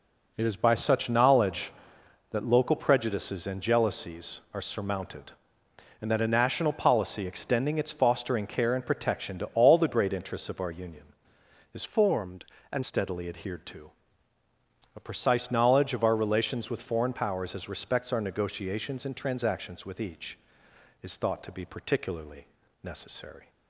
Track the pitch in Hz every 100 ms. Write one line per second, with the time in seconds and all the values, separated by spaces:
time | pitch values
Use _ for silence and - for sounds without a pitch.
0 | _ _ _ - 113 98 117 117 - 131
1 | - 120 127 135 101 - - - - -
2 | _ _ _ 107 117 120 131 156 - 135
3 | 110 98 - 95 98 95 110 117 113 -
4 | 85 82 - - _ 101 - - 101 98
5 | 95 71 - - _ _ _ - - _
6 | 113 110 113 117 127 - 160 147 151 120
7 | 101 - 92 - - 120 135 156 - -
8 | 123 120 - 117 107 - 117 127 127 -
9 | - 95 - 92 101 120 123 160 160 120
10 | 98 92 92 98 - 95 92 85 90 78
11 | 78 _ _ _ _ _ _ 113 - -
12 | 208 135 92 90 - - _ 135 127 113
13 | 95 90 87 85 101 87 - 82 76 _
14 | _ _ _ _ _ _ _ _ _ -
15 | - 104 135 123 - 120 120 135 139 113
16 | 113 110 107 107 113 120 110 113 - 117
17 | 127 123 110 92 92 95 95 95 - 123
18 | - 117 101 - 101 - 95 107 - 135
19 | 135 131 139 127 113 90 - 87 - 92
20 | 104 80 - - _ _ _ - - _
21 | 98 - 98 87 - 95 90 - - 143
22 | - 85 76 73 - _ _ _ - -
23 | - - 78 73 - _